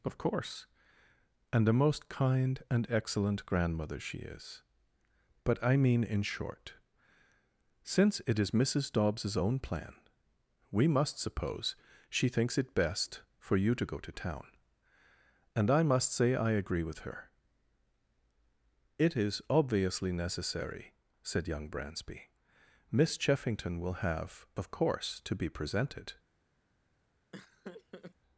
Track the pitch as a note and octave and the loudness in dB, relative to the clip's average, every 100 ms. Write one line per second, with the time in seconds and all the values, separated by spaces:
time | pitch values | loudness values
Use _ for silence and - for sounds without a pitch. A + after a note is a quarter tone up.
0 | - - - G3+ - - - _ _ _ | -8 -4 -4 -2 -6 -12 -18 _ _ _
1 | _ _ _ _ _ A#2 G#2+ A#2+ D3+ D3 | _ _ _ _ _ 4 4 6 4 2
2 | - - C3 C3 C3 C3 - A#2+ A2 A2+ | -8 0 2 2 0 -2 -2 -2 2 0
3 | - G#2+ G2+ G2+ - F2+ E2+ E2 D#2 D2 | 0 0 0 0 0 0 2 0 -4 -8
4 | - - - - - - _ _ _ _ | -8 -10 -10 -14 -16 -18 _ _ _ _
5 | _ _ _ _ - A#2 A#2+ C#3 C3 A#2+ | _ _ _ _ 0 2 4 6 6 4
6 | A#2 G#2 G#2 - - - - - _ _ | 2 0 -2 -4 -8 -8 -18 -20 _ _
7 | _ _ _ _ _ _ _ _ - - | _ _ _ _ _ _ _ _ 0 4
8 | G#3 - - G#2+ G#2 A2 C3+ D3 C#3 A#2 | 4 4 -2 0 2 2 2 0 0 2
9 | G#2 A2 G2+ G2+ E2 C3 - D#2+ - - | 2 0 -4 0 0 0 -4 -6 -8 -16
10 | _ _ _ _ _ _ _ G2+ D#3 C3+ | _ _ _ _ _ _ _ 2 4 4
11 | D3 - - - C2 G1+ - - _ - | 0 -4 -6 -4 -6 -4 -8 -8 _ -20
12 | _ - B2+ A#2 A#2+ - C3+ - E2 - | _ -2 0 2 0 0 0 0 0 0
13 | - - - _ - G2 G#2 B2 F#2 D2 | -8 -10 -20 _ 0 2 4 2 -2 -6
14 | - - F#2 D2 - _ _ _ _ _ | -10 -8 -6 -8 -12 _ _ _ _ _
15 | _ _ _ _ _ A#2 G#2 D3 D#3+ B2+ | _ _ _ _ _ 0 4 4 6 4
16 | - - A#2+ B2+ A2+ G#2+ F#2 F2 D#2+ - | 2 2 2 2 2 0 2 -2 -2 -6
17 | C2 A#1+ - _ _ _ _ _ _ _ | -10 -12 -16 _ _ _ _ _ _ _
18 | _ _ _ _ _ _ _ _ _ - | _ _ _ _ _ _ _ _ _ 0
19 | E3 C3 G#2 - - D3+ C3+ G#2+ F#2 - | 0 2 0 -2 2 2 4 2 2 0
20 | F#2+ F2 E2+ - D#2+ E2+ - - - _ | -2 -2 -4 -4 -6 -6 -6 -10 -16 _
21 | _ _ - G2 E2 D2+ D2+ D2 C#2+ E2 | _ _ -4 -4 -2 -6 -6 -8 -8 -10
22 | - - - _ _ _ _ _ _ A#2 | -12 -16 -18 _ _ _ _ _ _ 2
23 | D#3+ - - C#3 - G#2 F2+ E2+ F2 F#2 | 2 2 0 0 0 -4 -6 -4 -4 -2
24 | F#2 D#2+ D#2+ - - - - - D#3+ - | -2 -2 -6 -14 -12 -10 -10 -2 -2 -2
25 | - - - G2+ E2+ - D2+ G2 C#3 - | -8 -10 -8 -4 -4 -6 -4 -2 -4 -8
26 | - - _ _ _ _ _ _ _ _ | -16 -20 _ _ _ _ _ _ _ _
27 | _ _ _ - - _ G3 F3 _ F3+ | _ _ _ -20 -20 _ -18 -18 _ -20
28 | F3 _ _ | -20 _ _